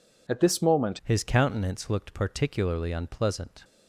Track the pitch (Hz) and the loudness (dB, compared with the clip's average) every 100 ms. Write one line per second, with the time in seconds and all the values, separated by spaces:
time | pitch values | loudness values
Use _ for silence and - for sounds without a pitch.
0 | _ _ - 123 175 - 165 156 110 92 | _ _ -8 2 2 4 2 4 2 -2
1 | - 110 - 123 139 110 92 92 - 104 | 0 0 2 2 2 0 -4 -4 -4 -4
2 | - - 98 - 147 - 95 82 85 85 | -4 -4 -4 -2 -2 0 0 0 -2 -4
3 | 87 - 110 - - - - _ | -6 -2 -2 -2 -12 -16 -20 _